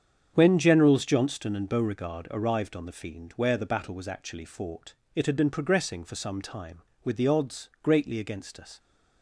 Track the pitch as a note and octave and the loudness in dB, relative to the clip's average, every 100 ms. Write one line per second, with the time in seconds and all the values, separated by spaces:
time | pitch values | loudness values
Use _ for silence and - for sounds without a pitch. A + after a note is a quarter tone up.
0 | _ _ _ - E3+ F3+ D#3+ D#3+ D3 C3+ | _ _ _ 6 6 8 6 8 8 6
1 | - C3+ C3+ - G#2+ G2+ G2 A#2+ A2+ G2+ | 4 0 0 -4 -6 -4 -2 0 -2 -4
2 | F2 E2+ E2+ A2 A2+ A2+ G2+ F2+ F2 - | -8 -10 -8 -4 0 0 -4 -10 -12 -12
3 | F2 E2 E2 - A#2+ A#2+ A2 A2 - F#2 | -12 -12 -14 -2 0 0 -2 -4 -4 -10
4 | F#2 F#2 - E2+ E2 - F2+ E2 - _ | -10 -12 -12 -14 -14 -10 -10 -10 -18 _
5 | _ - D3+ C#3+ D3 D3 D3 F#3 - F2 | _ -4 -2 2 0 0 0 0 0 -10
6 | E2 G2 - G2 - A2 E2 E2 _ _ | -10 -10 -8 -8 -10 -12 -14 -18 _ _
7 | B2+ A2 B2+ D#3 C3+ - - _ - D#3 | -6 0 2 2 0 -10 -20 _ 2 2
8 | - A2+ G#2 G2+ - - - - _ _ | 2 -8 -6 -10 -12 -20 -20 -20 _ _
9 | _ _ | _ _